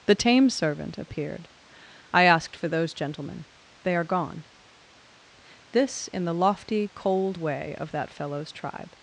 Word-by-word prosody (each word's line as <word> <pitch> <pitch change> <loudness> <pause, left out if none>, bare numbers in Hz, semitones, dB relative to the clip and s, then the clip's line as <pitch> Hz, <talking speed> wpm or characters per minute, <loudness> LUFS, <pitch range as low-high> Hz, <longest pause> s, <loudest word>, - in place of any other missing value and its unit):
The 205 - +8
tame 250 +5 +6
servant 155 -10 -3
appeared. - - -8 0.7
I 180 - +8
asked 170 -3 +6
for 170 - -4
those 165 0 -1
gentlemen. 150 +3 -8 0.4
They 185 -1 +1
are 170 - +2
gone.' 170 -2 -3 1.3
This 260 +2 +1
in 180 - -4
the 170 - -2
lofty, 205 +3 0
cold 190 -1 0
way 155 -5 -5
of 155 - -9
that 150 - -5
fellow's 145 +1 -8
tribe. - - -11
175 Hz, 145 wpm, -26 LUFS, 155-195 Hz, 1.3 s, The